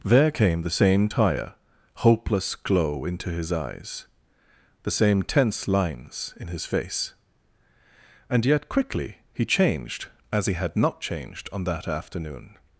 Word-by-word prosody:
There 130 +9 +6
came 90 - +2
the 85 - -3
same 100 +3 +5
tire, 105 - +1 0.4
hopeless 110 -4 +3
glow 80 -8 0
into 90 0 -4
his 85 0 -4
eyes, 80 -7 -5 0.8
the - - -3
same 100 -3 +4
tense 130 -5 +2
lines 90 -11 -2
in - - -10
his 85 -1 -5
face. - - -2 1.1
And 120 -1 +2
yet, 150 +2 +3
quickly, 270 -1 -2
he - - -1
changed 75 - +1 0.2
as 105 -2 +1
he 100 - +2
had 85 -1 -4
not - - +2
changed - - -7
on 95 -2 -5
that 85 -2 -3
afternoon. 75 -6 -7
95 Hz, 140 wpm, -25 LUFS, 85-110 Hz, 1.1 s, There